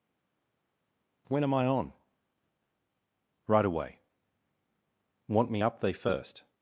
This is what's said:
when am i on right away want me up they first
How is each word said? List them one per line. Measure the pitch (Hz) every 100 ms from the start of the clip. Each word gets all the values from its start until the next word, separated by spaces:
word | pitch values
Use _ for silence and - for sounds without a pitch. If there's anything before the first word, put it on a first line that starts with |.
| _ _ _ _ _ _ _ _ _ _ _ _ _
when | 139
am | 139
i | 135 127
on | 131 73 - _ _ _ _ _ _ _ _ _ _ _ _ _ _ -
right | 107 101
away | 80 67 - _ _ _ _ _ _ _ _ _ _ _ _ -
want | 107 117
me | 107
up | 110 -
they | 101
first | 87 - 67 - - _ _